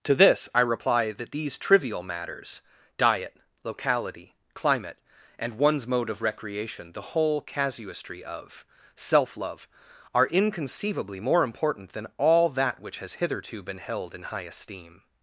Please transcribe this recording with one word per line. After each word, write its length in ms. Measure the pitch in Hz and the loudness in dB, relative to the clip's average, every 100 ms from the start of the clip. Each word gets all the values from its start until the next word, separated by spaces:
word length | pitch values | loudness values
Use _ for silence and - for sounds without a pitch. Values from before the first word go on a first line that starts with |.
To 100 | - | 2
this 340 | 139 185 - - | 6 6 6 2
I 60 | 120 | 2
reply 500 | 123 117 131 120 113 | 4 2 2 2 2
that 220 | 101 117 | -4 -8
these 260 | 151 151 - | -4 -4 -6
trivial 460 | - 196 139 98 | 4 4 4 -6
matters, 580 | 92 85 85 - - - _ _ _ - | -6 -6 -8 -10 -12 -16 _ _ _ 2
diet, 380 | 120 104 90 _ _ _ | 4 4 -4 _ _ _
locality, 720 | 113 107 139 123 101 87 87 _ _ | -10 -4 0 0 -2 -8 -20 _ _
climate, 440 | - 151 131 90 - _ _ - - | -2 0 0 -2 -14 _ _ -20 -8
and 200 | 120 110 | -8 2
one's 300 | 147 151 117 | 2 2 0
mode 220 | 127 113 | -2 0
of 120 | 104 | -2
recreation, 720 | 110 - 107 101 110 - 87 | -2 -4 -8 -6 -6 -8 -10
the 220 | 104 - | -12 -4
whole 260 | 165 156 151 | 0 2 0
casuistry 800 | - 143 139 120 101 82 - 87 | -4 -4 -2 -4 -8 -10 -10 -12
of; 420 | - 82 - - _ _ - | -8 -10 -10 -20 _ _ -20
self 400 | - - 151 131 | -14 4 4 4
love, 320 | 107 95 87 - _ - - - | -4 -6 -6 -16 _ -20 -20 -2
are 120 | 123 131 | 2 4
inconceivably 920 | 175 214 202 139 - 208 151 98 95 | 4 2 0 -4 -2 -2 -4 -4 -4
more 240 | 113 170 | 2 4
important 480 | 127 113 151 - 95 | 2 0 -2 -2 -8
than 160 | 110 107 - | -10 -10 0
all 300 | 147 165 170 | 4 6 4
that 320 | 131 135 - | 2 -2 -2
which 200 | 101 - | -12 -10
has 160 | 95 | -10
hitherto 460 | - 170 117 - 107 | -4 -2 -2 -6 -10
been 180 | 92 95 | -8 -10
held 360 | - 110 90 | -6 -4 -4
in 80 | 90 | -10
high 240 | 90 104 87 | -8 -8 -8
esteem! 540 | - - 95 85 87 _ _ | -10 -10 -14 -14 -20 _ _